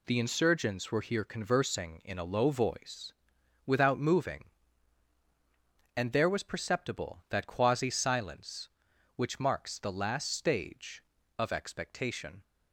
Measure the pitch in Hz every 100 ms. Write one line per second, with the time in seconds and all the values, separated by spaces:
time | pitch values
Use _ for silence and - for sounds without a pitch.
0 | - 120 120 - 165 170 113 95 - 113
1 | - 117 101 113 101 123 135 - 85 80
2 | - 92 87 101 135 131 104 - - -
3 | - _ _ _ _ _ - 131 139 131
4 | 151 180 - 71 - _ _ _ _ _
5 | _ _ _ _ _ _ _ _ _ -
6 | 123 143 175 196 - 190 - 180 - 98
7 | 76 90 _ 101 - - 123 123 131 -
8 | 131 127 95 71 - - - _ _ _
9 | _ - 123 - 135 110 - - 104 92
10 | 101 135 - - - 117 - - - -
11 | _ _ _ - 113 78 - - 85 -
12 | 127 - 78 98 _ _ _